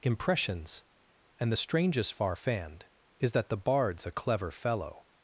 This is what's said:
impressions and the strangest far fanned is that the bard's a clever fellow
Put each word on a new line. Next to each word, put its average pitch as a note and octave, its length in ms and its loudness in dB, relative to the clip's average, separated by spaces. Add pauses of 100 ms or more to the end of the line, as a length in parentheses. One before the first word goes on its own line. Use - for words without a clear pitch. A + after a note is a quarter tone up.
impressions A2+ 800 0 (560)
and A#2 120 2
the A2 40 4
strangest D#3+ 600 2
far F#2+ 220 0
fanned E2+ 520 -4 (320)
is B2 140 0
that A#2+ 160 0
the A2 80 0
bard's A#2 500 0
a F2+ 40 -4
clever F#2+ 400 -2
fellow G2 540 -4 (180)